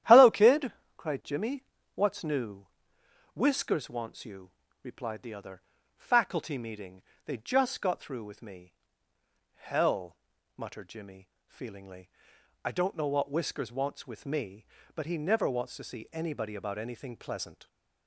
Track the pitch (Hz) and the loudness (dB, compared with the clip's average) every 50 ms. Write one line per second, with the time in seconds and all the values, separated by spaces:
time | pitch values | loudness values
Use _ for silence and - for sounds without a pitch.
0 | _ - 226 262 269 233 - - 208 233 277 302 294 233 - _ _ _ _ - | _ 12 12 12 12 10 10 8 8 8 8 6 0 -4 -8 _ _ _ _ -8
1 | - 160 147 127 _ - 143 156 202 240 277 262 _ _ _ _ _ _ _ - | -6 -4 -4 -4 _ -4 -4 -2 -2 -4 -6 -8 _ _ _ _ _ _ _ 0
2 | 196 196 - - - 151 151 135 120 107 101 98 98 _ _ _ _ _ _ _ | 0 0 0 -2 -4 -2 -2 -2 -2 -4 -8 -14 -18 _ _ _ _ _ _ _
3 | _ _ _ _ _ _ _ 147 214 285 262 - - - 196 151 - - 120 120 | _ _ _ _ _ _ _ 0 2 2 2 0 -2 -2 -2 -2 -2 -6 -6 -6
4 | 117 117 - - - 113 98 95 92 92 _ _ _ _ _ _ - 131 - - | -6 -6 -10 -14 -14 -12 -12 -12 -16 -18 _ _ _ _ _ _ -14 -14 -10 -8
5 | 123 117 110 107 - 117 107 101 - 98 95 - _ _ _ _ _ _ _ _ | -6 -6 -6 -6 -8 -10 -10 -10 -10 -12 -14 -16 _ _ _ _ _ _ _ _
6 | - - 240 240 202 - - 165 - - 151 127 117 113 110 101 98 92 92 92 | -2 2 4 4 4 2 -4 -6 -4 -4 -6 -6 -4 -6 -8 -8 -10 -12 -14 -18
7 | _ _ _ _ _ - 143 113 - - 247 269 269 254 - - - 185 180 - | _ _ _ _ _ -10 -10 -8 -6 0 2 2 2 2 -4 -4 -2 -2 -2 -2
8 | - - 139 120 107 104 101 - - 107 95 90 90 87 _ _ _ _ _ _ | -8 -10 -8 -8 -8 -10 -12 -14 -14 -14 -14 -16 -18 -20 _ _ _ _ _ _
9 | _ _ _ _ _ _ _ _ _ _ _ _ - - 139 147 170 160 117 98 | _ _ _ _ _ _ _ _ _ _ _ _ -12 -4 0 2 2 2 0 -2
10 | 90 85 - _ _ _ _ _ _ _ _ - 113 107 - 110 98 - - 113 | -6 -12 -18 _ _ _ _ _ _ _ _ -10 -10 -8 -8 -12 -14 -12 -12 -14
11 | 101 101 95 95 95 _ _ _ _ _ - - 131 113 101 98 98 95 92 92 | -12 -12 -16 -18 -20 _ _ _ _ _ -14 -12 -12 -10 -10 -12 -14 -14 -14 -16
12 | 92 _ _ _ _ - - _ _ _ _ _ _ 123 117 - 180 190 - 160 | -16 _ _ _ _ -20 -20 _ _ _ _ _ _ -4 -2 -2 -2 -2 -2 -4
13 | 151 143 143 143 139 - 139 165 160 - - - 131 - 120 131 135 143 - - | -4 0 0 0 -2 0 -2 -4 -4 -4 -6 -6 -8 -6 -4 -4 -4 -4 -4 -10
14 | - - 113 - - 135 151 147 117 95 98 107 _ _ - - - - - - | -12 -12 -14 -10 -8 -6 -4 -4 -4 -6 -12 -18 _ _ -20 -20 -20 -14 -10 -8
15 | 143 156 175 156 147 170 214 220 196 147 123 123 127 127 - - - - - 113 | -6 -4 -4 -4 0 0 0 0 0 -2 0 -2 -4 -6 -10 -14 -12 -12 -12 -12
16 | 113 - - 160 165 165 143 107 110 107 104 101 90 104 101 104 113 120 120 - | -12 -10 -8 -6 -6 -6 -4 -6 -6 -6 -6 -6 -6 -6 -6 -6 -6 -8 -10 -10
17 | - 127 120 - - - 117 92 - 85 82 _ - _ _ _ _ _ _ _ | -10 -12 -12 -12 -8 -8 -8 -8 -8 -12 -14 _ -20 _ _ _ _ _ _ _
18 | _ | _